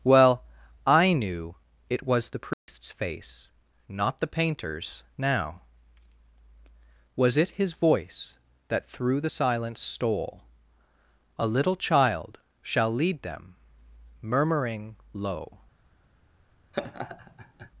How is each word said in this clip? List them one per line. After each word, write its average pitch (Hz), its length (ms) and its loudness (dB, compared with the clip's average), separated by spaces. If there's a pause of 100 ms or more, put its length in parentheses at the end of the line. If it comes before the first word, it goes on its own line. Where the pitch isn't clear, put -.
Well 131 400 8 (420)
I 170 280 6
knew 87 420 -2 (320)
It 127 200 -4
was 123 220 2
the 123 100 -8
priest's - 520 -8
face, - 580 -8 (380)
not 101 320 -4
the 156 140 -4
painter's, 151 720 -4 (120)
now! 101 460 -4 (1500)
Was 123 220 2
it 170 220 0
his 190 140 -2
voice - 680 0 (300)
that 110 200 -4
through 127 320 -2
the 156 80 -2
silence 120 540 -2
stole," - 600 -4 (960)
A 113 100 0
little 139 260 2
child 127 640 0 (240)
shall 113 320 0
lead 160 300 -2
them," 90 320 -12 (680)
murmuring 117 760 -2 (180)
low 98 480 -8 (2250)